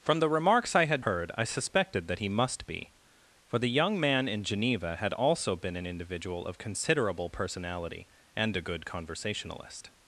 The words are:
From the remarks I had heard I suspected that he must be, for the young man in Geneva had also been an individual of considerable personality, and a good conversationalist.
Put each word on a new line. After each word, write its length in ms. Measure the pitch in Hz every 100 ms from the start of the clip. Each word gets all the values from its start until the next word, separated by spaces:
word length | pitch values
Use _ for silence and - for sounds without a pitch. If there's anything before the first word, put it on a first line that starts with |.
From 180 | - 160
the 100 | 160
remarks 460 | 156 175 240 -
I 100 | 185
had 180 | 160 147 117
heard 220 | 90 85 -
I 80 |
suspected 640 | 113 - - 190 185 98 85
that 100 | 87
he 100 | 101
must 380 | 104 131 -
be, 260 | - - - _ _ _ _ _
for 140 | _ 120
the 100 | 120
young 300 | 127 180 208
man 280 | 143 135 131
in 160 | 104
Geneva 520 | 101 101 120 113 85
had 180 | 85 101
also 420 | 104 135 165 -
been 200 | 87 95
an 100 | 87
individual 640 | 90 87 87 87 92 87 -
of 100 | -
considerable 720 | 113 98 - 160 107 87 87
personality, 760 | - 92 95 87 87 85 85 87 - _
and 220 | - 110 92
a 60 |
good 240 | 82 85 -
conversationalist. 1040 | 90 80 80 107 104 82 - - - - _